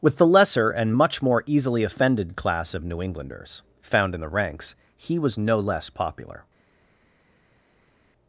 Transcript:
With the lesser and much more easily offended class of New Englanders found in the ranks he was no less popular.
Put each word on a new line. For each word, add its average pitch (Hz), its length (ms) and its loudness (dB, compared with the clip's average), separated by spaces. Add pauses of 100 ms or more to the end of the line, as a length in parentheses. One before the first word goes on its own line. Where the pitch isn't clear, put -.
With 147 140 4
the 170 80 6
lesser 170 460 4
and 113 260 0
much 156 260 2
more 123 240 2
easily 131 380 0
offended 107 540 0
class 85 360 -2
of 80 120 -6
New 85 180 -6
Englanders 69 600 -10 (180)
found 98 340 0
in 85 60 -8
the 78 80 -8
ranks 90 480 -4 (180)
he 170 240 -4
was 143 180 -2
no 110 220 0
less 98 300 -2
popular. - 560 -8 (1800)